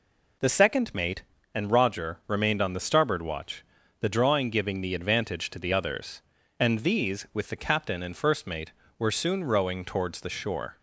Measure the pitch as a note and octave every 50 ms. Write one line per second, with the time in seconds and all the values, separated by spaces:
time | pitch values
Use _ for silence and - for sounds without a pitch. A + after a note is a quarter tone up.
0 | _ _ _ _ _ _ _ _ - C3 - - G3 A3 - C4+ A#3+ - - G2
1 | F2 F2 F2+ - - _ _ _ _ _ _ G#2+ G#2 G2+ A2 A#2+ B2+ A#2 G2 -
2 | E2 E2 E2 - _ - G#2+ G2+ A2 G#2+ G#2+ G2 G2+ F#2 F#2 F2+ - - - D#3
3 | D#3 B2 G2 E2+ E2 D#2+ D2+ C#2+ D2+ - - - - _ _ _ _ _ _ _
4 | - G#2+ F#2 A2+ B2 C#3 D3+ C#3+ C3 A#2 G#2+ A2 F#2+ G2+ F#2+ F#2+ F#2 F2+ F#2 E2+
5 | F2 G2+ A2 A#2 A2+ - F#2+ E2 - - - - - F2 F#2 F#2+ F2 D#2 C2+ -
6 | - - - - _ _ _ _ _ _ _ _ B2 A#2 A#2 G#2+ A2+ E3 A3 G#3
7 | B2+ F#2+ G2 G2+ - - _ G#2+ - - - - - - D#3 D#3+ - - F#2+ F2
8 | F2+ F2+ F2 - - D3+ D3+ - - F#2+ E2+ D#2+ D#2 - _ _ _ _ _ _
9 | A2+ A2 - - - E3+ F#3+ G3 F3 C3+ A2 G2+ F#2+ F#2 F#2 F#2 F2+ - - G2
10 | F2+ F2+ E2 - - F2+ - - - G#2 F2+ D2 A#1 A#1 - _